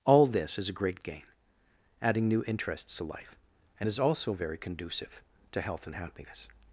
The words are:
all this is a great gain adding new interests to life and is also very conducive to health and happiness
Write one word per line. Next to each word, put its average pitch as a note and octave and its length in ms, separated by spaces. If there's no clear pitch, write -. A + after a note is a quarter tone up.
all C#3+ 220
this G#2+ 320
is F#2+ 100
a G2 60
great F#2 300
gain D2+ 180
adding A2+ 260
new A2 200
interests - 500
to - 60
life - 320
and G#2 80
is G#2+ 140
also C#3 340
very E2 240
conducive - 640
to G2 100
health E2+ 260
and D#2 100
happiness - 500